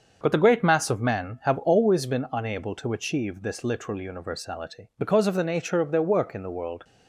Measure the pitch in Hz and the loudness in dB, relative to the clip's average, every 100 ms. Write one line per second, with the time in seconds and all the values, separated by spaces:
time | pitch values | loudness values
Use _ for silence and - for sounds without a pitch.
0 | _ _ 151 156 202 233 175 160 - 110 | _ _ 0 6 6 6 4 4 2 0
1 | 120 107 90 117 139 135 - 180 226 180 | 0 0 -4 -4 0 0 4 4 6 2
2 | 127 127 143 117 110 98 101 95 120 107 | 2 -4 -2 -4 -4 -4 -4 -4 -4 -4
3 | - 151 107 92 104 - 120 113 - 98 | -2 -2 -2 -4 -6 -4 -4 -4 -4 -6
4 | 95 90 87 85 - 87 82 - 98 _ | -6 -8 -8 -8 -8 -10 -10 -14 -20 _
5 | - 214 202 185 165 170 - 175 147 160 | 2 2 4 0 -2 -4 -2 0 2 0
6 | 165 202 - 104 92 90 85 85 - _ | 2 2 0 -6 -8 -6 -6 -8 -14 _